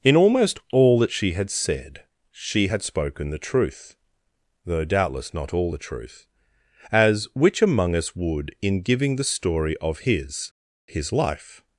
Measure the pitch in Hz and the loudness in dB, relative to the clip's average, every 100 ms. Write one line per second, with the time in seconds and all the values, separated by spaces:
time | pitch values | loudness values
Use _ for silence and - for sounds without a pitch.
0 | 131 151 196 262 214 - _ 127 131 120 | 6 6 6 4 0 -2 _ 4 6 6
1 | 117 - 95 85 101 - - 69 64 67 | 2 0 -2 -2 -4 -4 -4 -4 -8 -20
2 | _ _ _ - - - 98 104 - - | _ _ _ -14 -4 0 0 -2 -4 -4
3 | 73 - 73 76 - 131 85 - - _ | -4 -6 -8 -8 -4 -2 -2 -6 -20 _
4 | _ _ _ _ _ _ - 82 78 98 | _ _ _ _ _ _ -6 -4 0 0
5 | 90 65 - 82 69 87 87 78 - 60 | 0 -4 -10 -10 -4 -2 -2 -6 -10 -12
6 | 57 - _ _ _ _ _ _ - 110 | -12 -20 _ _ _ _ _ _ -2 4
7 | 110 107 107 131 170 - 208 123 87 85 | 4 2 -4 2 2 4 2 4 2 0
8 | - 90 87 76 73 _ 101 95 92 123 | -2 -4 -4 -4 -6 _ -2 -2 0 0
9 | 139 135 139 - 92 82 78 80 80 80 | 0 -2 -4 -4 -2 -2 -2 -2 -4 -4
10 | - 92 67 - - _ _ _ _ - | -2 -2 -4 -12 -14 _ _ _ _ -8
11 | 73 127 120 73 - - _ | -4 -2 -2 -6 -12 -20 _